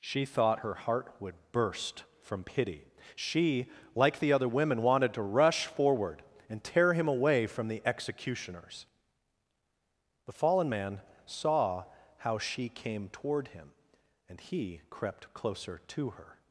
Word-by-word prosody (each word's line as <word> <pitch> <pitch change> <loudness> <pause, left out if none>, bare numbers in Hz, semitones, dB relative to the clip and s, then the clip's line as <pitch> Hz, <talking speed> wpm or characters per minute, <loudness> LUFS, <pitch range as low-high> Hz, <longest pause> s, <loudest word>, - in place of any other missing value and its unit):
She 135 0 -1
thought 110 -5 +3
her 105 -2 -4
heart 115 +7 -3
would 95 -3 -10 0.2
burst 115 -6 -1 0.2
from 100 -3 -8
pity. - - -3 0.3
She, 155 -7 +1 0.3
like 135 +3 +5
the 150 -2 +3
other 130 -3 +5
women, 130 -1 +2
wanted 125 -1 +5
to 110 - -3
rush 140 +11 +5
forward 140 -2 +1 0.3
and 110 0 -9
tear 175 0 +5
him 165 -3 +2
away 135 -2 +4
from 110 +2 -5
the 110 -1 -5
executioners! 90 -8 -5 1.4
The - - -13
fallen 165 0 +3
man 100 -3 -4 0.2
saw 95 -13 +1 0.3
how 115 -2 -2
she 120 +3 -3
came 105 -4 -7
toward 145 +6 -3
him, 75 -4 -19 0.6
and - - -17
he 85 -2 -6
crept - - -8
closer - - -6
to - - -5
her. - - -20
120 Hz, 140 wpm, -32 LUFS, 105-140 Hz, 1.4 s, like